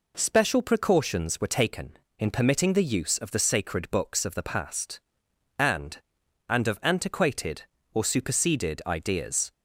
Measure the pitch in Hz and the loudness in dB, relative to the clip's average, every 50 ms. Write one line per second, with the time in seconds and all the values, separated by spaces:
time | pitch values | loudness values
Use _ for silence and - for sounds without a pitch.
0 | _ _ _ - - - - 220 214 - - 254 233 - 233 220 - - 196 160 | _ _ _ -4 -4 4 4 4 4 6 2 0 2 2 0 2 4 4 4 4
1 | - - - 87 82 80 - - 107 - - - 117 107 - - 69 60 - - | 4 2 -2 -2 -2 -2 -2 -4 -2 -2 2 2 2 0 0 -8 -12 -12 -14 -20
2 | _ _ _ _ 110 107 - - 120 127 143 - 180 185 185 202 190 139 113 90 | _ _ _ _ -2 0 2 2 2 4 4 2 2 2 2 2 2 2 0 -2
3 | 80 - - - 117 101 - 104 - - - 107 - - - 95 80 - - 101 | 0 -2 -4 -4 -4 -4 -2 0 0 2 2 0 -2 0 -4 -4 -2 0 -2 -2
4 | - _ - - - 95 - - - - - 101 76 - - - - - - - | -2 _ -4 -4 -4 -2 -4 -6 -6 -4 -4 -4 -4 -4 -8 -8 -8 -8 -12 -18
5 | _ _ _ _ _ _ _ _ _ _ _ - 139 143 98 76 71 73 - - | _ _ _ _ _ _ _ _ _ _ _ 0 0 0 0 -2 -4 -10 -14 -16
6 | _ _ _ _ _ _ _ _ _ - 113 123 113 113 104 - - 156 180 180 | _ _ _ _ _ _ _ _ _ -2 0 2 2 0 0 0 0 0 0 0
7 | - 190 - - 190 151 - - - 80 73 - - _ _ _ _ _ _ 113 | -2 -6 0 0 0 0 0 -2 -6 -6 -6 -6 -12 _ _ _ _ _ _ -2
8 | 107 - - 131 - - 131 - - 175 160 120 90 80 78 - - 87 85 80 | 0 2 0 0 0 0 -2 0 2 2 2 2 0 -4 -4 -4 -4 -4 -4 -2
9 | - - 95 85 62 55 - - - - _ _ | -2 -2 -2 -2 -2 -4 -4 -4 -4 -4 _ _